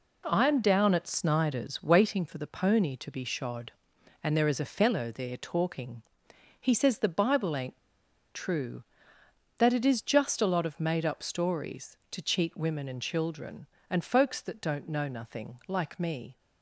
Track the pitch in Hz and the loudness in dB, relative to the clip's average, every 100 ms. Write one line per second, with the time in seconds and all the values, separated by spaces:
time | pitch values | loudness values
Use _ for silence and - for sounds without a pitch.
0 | _ _ 311 185 277 285 202 190 208 175 | _ _ -2 2 4 4 4 4 6 4
1 | - - 170 156 160 131 - - 135 170 | 0 -2 2 2 2 -2 -6 -8 6 6
2 | 214 196 165 147 151 - 185 220 165 127 | 6 0 -6 -6 -10 -2 2 4 2 -2
3 | - 131 123 - 127 120 117 _ _ _ | -8 -6 -6 -6 -6 -6 -10 _ _ _
4 | _ _ 156 156 151 139 139 - 226 180 | _ _ 0 2 2 0 -4 0 2 2
5 | 117 113 127 123 - 170 180 - 127 117 | -4 -6 -6 -8 -4 -2 -2 -4 -10 -12
6 | _ _ _ - _ _ - 233 277 233 | _ _ _ -20 _ _ 0 4 2 2
7 | 196 165 220 277 196 143 127 _ _ _ | 0 2 2 2 0 -2 -6 _ _ _
8 | _ _ _ - - 165 123 120 - _ | _ _ _ -10 -4 -2 -4 -8 -14 _
9 | _ _ _ _ _ _ 240 240 262 247 | _ _ _ _ _ _ 4 4 2 2
10 | - 285 180 - 202 175 165 - 160 165 | 4 2 2 0 2 2 -2 -2 0 0
11 | 160 - - - 175 165 - - - - | -2 -4 -8 -2 -2 -2 -6 -10 -14 -20
12 | _ - - - 170 - 160 151 139 127 | _ -10 -4 -2 -2 -2 -4 -2 -6 -6
13 | - 165 160 147 - 214 170 _ _ 180 | -4 -2 -2 -6 -12 -12 -18 _ _ -4
14 | - 247 277 - - - 165 143 - 151 | 2 4 4 0 -10 -6 -4 -4 -4 -4
15 | 143 120 117 120 107 123 - 190 156 - | -4 -6 -8 -10 -10 -14 -4 -4 -4 -4
16 | 170 139 117 - _ _ | -6 -4 -10 -18 _ _